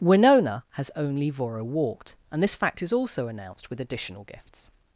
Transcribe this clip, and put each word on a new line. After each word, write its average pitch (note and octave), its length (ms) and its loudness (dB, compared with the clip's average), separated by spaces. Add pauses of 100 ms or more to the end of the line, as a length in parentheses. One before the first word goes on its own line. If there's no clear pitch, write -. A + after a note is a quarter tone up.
Winona F#3+ 680 6
has - 240 -6
only C#3+ 360 -2
voro A#2 320 -6
walked, C3 520 -4 (160)
and D3+ 100 -2
this G3+ 140 2
fact - 260 -4
is F3 100 -4
also A#3 360 -2
announced G2+ 420 -12
with A#2+ 100 -10
additional G#2+ 440 -10
gifts. - 480 -12 (240)